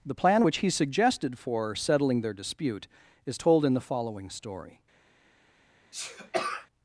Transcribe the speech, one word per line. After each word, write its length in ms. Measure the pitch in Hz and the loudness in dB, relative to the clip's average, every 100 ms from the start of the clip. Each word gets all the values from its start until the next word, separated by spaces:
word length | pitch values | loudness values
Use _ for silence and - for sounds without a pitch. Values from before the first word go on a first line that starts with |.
The 120 | - | -10
plan 300 | 131 180 214 | 2 4 6
which 160 | 190 - | 4 2
he 100 | 190 | 0
suggested 680 | - 143 135 240 - 135 123 | 0 0 2 2 2 -6 -6
for 380 | - 113 110 | -4 -4 -2
settling 460 | 104 - 147 139 123 | -4 0 2 4 2
their 120 | 110 | -2
dispute 540 | 98 95 - 147 101 - _ _ _ | -8 -12 -6 -4 -4 -10 _ _ _
is 120 | - | -12
told 300 | 120 170 160 | 0 4 6
in 80 | 147 | 4
the 80 | 127 | 0
following 480 | - 127 117 104 95 | -2 -6 -6 -8 -12
story. 520 | - 110 95 80 - _ _ _ _ _ _ _ _ _ _ _ - - - - - - - - _ | -12 -12 -12 -14 -20 _ _ _ _ _ _ _ _ _ _ _ -14 -14 -16 -6 -4 -4 -8 -14 _